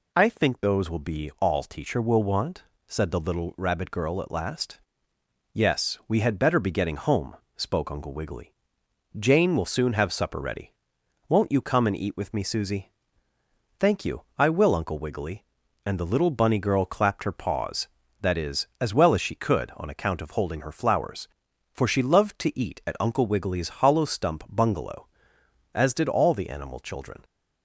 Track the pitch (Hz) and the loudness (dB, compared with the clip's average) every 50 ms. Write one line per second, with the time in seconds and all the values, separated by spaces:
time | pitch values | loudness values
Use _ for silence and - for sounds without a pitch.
0 | _ _ _ 170 202 233 - - 160 139 123 _ - 101 101 98 95 82 82 82 | _ _ _ 4 4 4 4 2 2 2 2 _ 0 2 2 2 0 0 -4 -6
1 | 71 85 80 76 76 71 - _ 98 87 76 71 67 - - - - - - 123 | -4 -6 -6 -6 -6 -8 -4 _ 0 0 0 0 -4 -6 -12 -12 -10 -6 -4 -2
2 | 113 117 117 110 107 98 98 98 117 170 185 - _ _ _ _ _ _ - - | 0 2 2 2 2 2 0 0 0 -2 -8 -12 _ _ _ _ _ _ -2 -2
3 | 104 87 90 87 80 90 85 87 85 85 - - 95 90 87 85 92 - - 90 | -2 0 0 -4 -2 -2 -4 -4 -4 -6 -6 -4 -2 -2 -2 -2 -4 -6 -4 -4
4 | 82 80 87 95 - - - 80 82 - 160 - - - - _ _ _ _ _ | -4 -2 -4 -4 -6 -4 -6 -6 -4 -6 -6 -8 -10 -10 -10 _ _ _ _ _
5 | _ _ _ _ _ _ _ _ _ _ _ 110 110 95 73 - - - - - | _ _ _ _ _ _ _ _ _ _ _ 2 2 2 2 2 -2 -4 -6 -8
6 | _ - 110 113 104 120 107 92 127 160 170 151 92 95 80 98 90 82 76 73 | _ -2 0 2 2 2 0 2 2 2 2 2 0 0 0 0 0 0 -2 -2
7 | - 151 143 95 69 55 - - _ _ _ - - - - 85 76 - 73 73 | 0 2 2 2 0 -4 -14 -20 _ _ _ -12 -6 -2 -2 -2 -2 -2 -8 -8
8 | 73 73 67 76 78 71 73 58 - _ _ _ _ _ _ _ _ _ _ _ | -8 -8 -8 -8 -8 -8 -10 -12 -14 _ _ _ _ _ _ _ _ _ _ _
9 | _ _ - 110 101 123 135 160 175 185 175 120 87 - - - 123 123 113 104 | _ _ -12 -2 2 4 4 6 4 4 2 0 0 0 0 2 2 2 2 2
10 | 104 87 - - 92 - - 76 67 64 55 - - _ _ _ _ _ _ _ | 0 0 0 -4 -4 -4 -4 -6 -6 -6 -8 -8 -12 _ _ _ _ _ _ _
11 | _ _ _ _ _ _ 151 196 220 - 139 135 - - - 123 120 107 98 64 | _ _ _ _ _ _ 2 2 2 2 0 -2 0 2 2 2 2 2 0 0
12 | 92 101 - - 101 - - 107 98 - - 110 101 92 101 98 95 _ _ _ | -4 -6 -4 -6 -8 -4 -4 -6 -4 -2 -4 -4 -2 -2 -4 -6 -6 _ _ _
13 | _ _ _ _ _ _ _ _ _ _ _ _ _ _ _ _ - 202 208 - | _ _ _ _ _ _ _ _ _ _ _ _ _ _ _ _ 2 2 2 2
14 | - 82 64 - _ _ _ - 139 160 165 175 214 185 101 82 80 - 80 73 | -2 -6 -6 -6 _ _ _ 2 2 2 4 4 4 4 4 2 0 -4 -6 -6
15 | 78 76 - 71 69 80 95 110 _ _ _ _ _ _ _ _ _ 101 98 85 | -6 -8 -6 -6 -8 -8 -8 -10 _ _ _ _ _ _ _ _ _ 0 2 2
16 | 87 85 104 135 170 175 139 - 113 113 113 101 92 101 98 98 92 - - - | 2 2 2 2 2 2 2 4 4 4 4 2 2 2 2 2 2 0 0 0
17 | 107 101 - - - 104 87 - - 92 76 65 53 50 - - - _ _ _ | 2 0 2 0 -6 -6 -6 -4 -4 -2 -2 -2 -2 -4 -6 -8 -8 _ _ _
18 | _ _ _ _ - 92 87 82 78 73 71 - - _ _ _ 127 107 95 127 | _ _ _ _ 0 0 0 0 -2 -4 -4 -6 -8 _ _ _ -4 0 4 6
19 | 165 175 120 92 - - - _ - - 135 80 60 - - - - 76 71 - | 6 6 6 2 0 -4 -8 _ 0 0 0 0 0 -6 -10 -12 -10 -10 -10 -4
20 | - 101 92 - 90 - - 117 101 82 80 78 - 76 - - - 117 104 80 | -2 -2 -2 -2 -6 -6 -4 -2 -2 -2 -4 -8 -8 -12 -10 -2 2 2 2 2
21 | - - - - - _ _ _ _ _ _ _ _ _ _ - 131 - - 135 | 0 -6 -10 -14 -16 _ _ _ _ _ _ _ _ _ _ 0 0 2 2 0
22 | 123 131 160 196 214 208 - _ - 156 - - 123 - - - _ - - - | 2 6 6 4 4 4 -4 _ -4 -4 -2 -2 -4 -4 -6 -8 _ -8 -4 -2
23 | - 117 113 - 127 98 104 98 90 98 92 90 85 - - - 123 139 151 160 | -2 0 2 0 0 2 0 0 0 -2 -4 -4 -4 -6 -2 2 4 4 4 4
24 | 156 143 - - - 87 80 76 - - - 104 113 117 101 82 60 50 50 - | 0 -2 -2 -2 -2 -4 -4 -6 -10 -6 0 2 2 2 2 -2 -4 -8 -10 -12
25 | - _ _ _ _ _ _ _ _ _ _ _ _ _ _ - 127 135 - - | -14 _ _ _ _ _ _ _ _ _ _ _ _ _ _ 0 0 2 2 0
26 | 160 143 - - 143 175 151 101 87 - 65 71 71 65 64 62 - - - 65 | -2 0 2 2 2 2 2 0 -4 -6 -6 -8 -8 -10 -12 -12 -10 -10 -12 -10
27 | 69 53 50 - _ _ _ _ _ _ _ _ | -10 -14 -18 -18 _ _ _ _ _ _ _ _